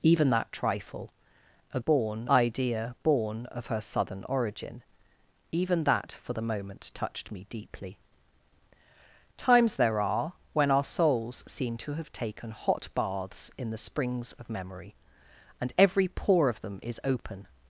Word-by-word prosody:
Even 160 -3 +6
that 115 -1 0
trifle, - - -4 0.6
a - - -1
born 115 -6 +1
idea 120 -1 +2
born 115 -6 +1
of 120 +1 -10
her 110 -5 -2
Southern 95 -2 +1
origin, 125 -5 -4 0.7
even 175 -1 0
that 140 -2 0
for 125 - -6
the 110 - -5
moment 100 -3 -5
touched - - -6
me 100 -1 -10
deeply. 105 -3 -10 1.4
Times 240 -3 +5
there 110 -2 +2
are 160 - -1 0.2
when 145 -2 +3
our 135 +1 +4
souls 125 -8 +4
seem 120 -4 +2
to 145 +4 -6
have 155 -1 -8
taken 115 0 -4
hot 110 - -1
baths 95 -1 -2
in 120 -4 -5
the 110 - -6
springs 125 -1 +2
of 120 -1 -18
memory, 95 -4 -9 0.6
and 125 0 -3
every 195 -1 +6
pore 175 -7 +3
of 110 - -6
them 100 -2 -9
is 120 0 0
open. 120 -7 -4
120 Hz, 145 wpm, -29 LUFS, 110-145 Hz, 1.4 s, Even